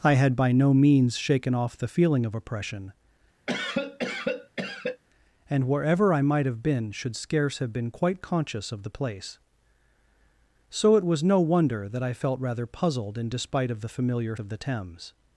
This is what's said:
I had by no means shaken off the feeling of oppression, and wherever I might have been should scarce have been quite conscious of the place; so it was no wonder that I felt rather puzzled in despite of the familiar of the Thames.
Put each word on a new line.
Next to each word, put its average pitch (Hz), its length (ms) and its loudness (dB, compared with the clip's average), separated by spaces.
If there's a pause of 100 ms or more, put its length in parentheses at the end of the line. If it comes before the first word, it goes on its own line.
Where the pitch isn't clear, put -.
I 147 100 6
had 131 220 4
by 127 160 2
no 135 220 6
means 135 420 6
shaken 131 380 0
off 120 240 -2
the 120 100 -4
feeling 147 400 2
of 104 80 -6
oppression, 101 600 -10 (2500)
and 139 140 0
wherever 156 500 2
I 143 80 2
might 143 240 2
have 117 160 -4
been 117 300 -2
should 110 240 -8
scarce 147 440 -2
have 123 120 -4
been 117 180 -4
quite 180 320 -2
conscious 143 520 -4
of 101 100 -10
the 107 80 -10
place; 107 480 -8 (1300)
so 214 280 4
it 185 80 2
was 165 180 0
no 190 160 4
wonder 151 480 2
that 123 160 -6
I 127 100 -4
felt 131 280 -4
rather 120 260 -4
puzzled 120 500 -4
in 117 120 -4
despite 123 420 -4
of 113 80 -6
the 110 80 -8
familiar 120 520 -2
of 104 80 -10
the 104 100 -8
Thames. 95 560 -8 (240)